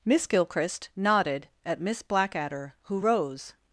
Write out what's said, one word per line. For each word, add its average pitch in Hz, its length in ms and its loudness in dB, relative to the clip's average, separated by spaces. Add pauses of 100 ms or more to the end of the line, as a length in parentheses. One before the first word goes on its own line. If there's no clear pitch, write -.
Miss 277 220 4
Gilchrist 175 680 0
nodded 190 520 0 (160)
at 165 160 -4
Miss 202 220 -4
Blackadder 147 720 -2 (120)
who 196 140 -4
rose. 185 560 0 (200)